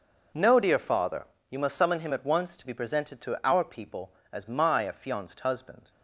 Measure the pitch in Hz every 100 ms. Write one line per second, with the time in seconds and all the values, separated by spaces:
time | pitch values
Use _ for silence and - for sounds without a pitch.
0 | _ _ _ 147 208 254 196 143 - 113
1 | 90 78 - _ _ 131 143 - 175 170
2 | 160 131 131 165 180 - - 117 117 147
3 | 147 131 - 117 - 180 165 - 95 95
4 | 92 _ _ 101 101 127 165 135 98 -
5 | 135 113 90 - 131 127 - - - _